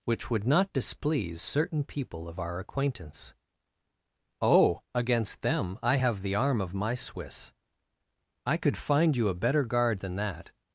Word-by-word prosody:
"Which 115 -1 -2
would 110 -2 -1
not 190 +8 +3
displease 130 - +1
certain 150 - 0
people 85 - -7
of 85 +2 -9
our 85 0 -4
acquaintance." 110 - -5 1.1
"Oh! - - +5
against 120 -3 +1
them 95 +3 -1
I 125 +3 +3
have 120 -7 +1
the 100 0 -2
arm 125 -2 +2
of 90 -1 -5
my 105 +4 -1
Swiss." 60 - -2 0.9
"I - - +2
could - - 0
find 150 0 +3
you 115 -3 +2
a 95 - +1
better 130 +11 +1
guard 120 -3 +1
than 95 -1 -6
that." 100 -5 -5
115 Hz, 155 wpm, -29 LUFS, 95-135 Hz, 1.1 s, Oh